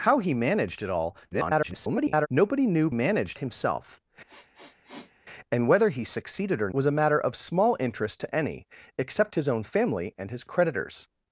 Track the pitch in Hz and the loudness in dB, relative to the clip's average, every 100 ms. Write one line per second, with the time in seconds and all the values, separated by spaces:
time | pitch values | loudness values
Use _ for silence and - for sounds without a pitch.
0 | 220 277 185 123 120 208 104 - 98 90 | 4 4 2 2 2 2 -2 -4 -2 -2
1 | 82 - - 107 165 156 151 180 101 185 | -2 -6 -6 -2 0 0 0 -6 -4 -2
2 | 311 151 151 127 208 277 254 165 156 117 | 0 0 2 2 2 2 2 2 2 2
3 | 135 208 92 - 131 - 123 67 - - | 2 0 -2 -6 -8 -4 -2 -4 -8 -20
4 | _ - - - - - - _ - - | _ -20 -20 -20 -20 -20 -20 _ -18 -18
5 | - _ - - - 120 120 190 220 120 | -18 _ -20 -20 -2 0 4 6 4 0
6 | 107 117 - - 196 139 101 131 139 147 | -4 -6 -6 -6 -2 0 0 2 2 2
7 | 151 151 - - - 175 226 - 127 - | 2 2 0 -4 -2 2 2 2 -2 -2
8 | 107 - - 151 135 71 - - - - | -6 -4 -4 -2 -2 -6 -14 -20 -10 -6
9 | 131 - 214 - 143 113 107 196 233 101 | -2 0 2 2 0 -2 0 0 0 -2
10 | 92 - 95 123 - - 170 110 - - | -4 -8 -10 -10 -4 0 2 0 -6 -12
11 | - _ _ | -18 _ _